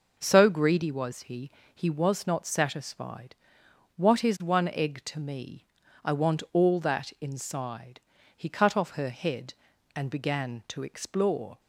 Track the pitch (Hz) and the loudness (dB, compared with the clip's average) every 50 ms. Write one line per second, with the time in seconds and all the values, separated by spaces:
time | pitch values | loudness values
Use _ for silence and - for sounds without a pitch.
0 | _ _ _ _ - - - 190 202 214 175 156 151 151 170 170 170 160 135 135 | _ _ _ _ -2 6 8 8 8 8 6 2 2 2 2 2 0 -2 -4 -4
1 | 131 123 120 - - - 127 120 131 139 _ - _ _ _ - - 170 151 147 | -6 -6 -8 -12 -12 -12 -10 -10 -10 -14 _ -20 _ _ _ -4 -4 -2 0 2
2 | 165 190 202 - - 185 170 - - - - - 151 135 - 156 - - - - | 2 2 2 0 -2 -2 -2 -2 -2 -4 0 0 0 0 -2 -10 -12 -12 -12 -12
3 | 123 123 110 120 120 127 - _ _ _ _ _ _ _ _ _ _ _ _ - | -12 -12 -12 -14 -16 -20 -20 _ _ _ _ _ _ _ _ _ _ _ _ 2
4 | 170 208 233 233 - 233 202 - 175 170 180 180 175 175 - - 160 151 139 131 | 4 4 4 6 2 0 0 0 0 2 2 2 2 2 0 0 -2 -2 -2 -8
5 | _ - - 156 147 143 139 131 123 - - - _ _ _ _ _ _ _ - | _ -10 -8 -8 -6 -6 -8 -8 -10 -12 -14 -18 _ _ _ _ _ _ _ -8
6 | - - 147 143 156 165 160 156 - _ - 175 180 180 180 175 160 156 135 135 | -4 -2 0 2 2 2 2 0 -4 _ 4 6 6 6 4 2 0 -2 -2 -2
7 | 139 - - _ 151 139 139 131 - - - 139 127 123 117 113 120 123 127 - | -6 -10 -12 _ -8 -8 -8 -8 -8 -8 -6 -6 -6 -6 -8 -12 -14 -18 -20 -20
8 | _ _ _ _ _ _ _ _ - 160 - - 208 202 - 208 175 - - - | _ _ _ _ _ _ _ _ -10 -10 2 4 4 4 4 2 -2 -2 -4 -4
9 | 143 127 120 - - 170 135 120 123 123 - _ _ _ _ _ _ _ _ 147 | -4 -4 -6 -4 -4 -4 -4 -4 -10 -14 -18 _ _ _ _ _ _ _ _ -6
10 | 139 131 147 143 131 147 143 143 135 123 120 117 _ - - 143 131 - _ - | -6 -4 -4 -2 -2 -2 -2 -2 -4 -6 -8 -10 _ -12 -10 -8 -8 -10 _ -12
11 | - - - - - 104 160 131 113 95 90 _ _ | -14 -6 -2 0 2 2 0 -2 -6 -10 -14 _ _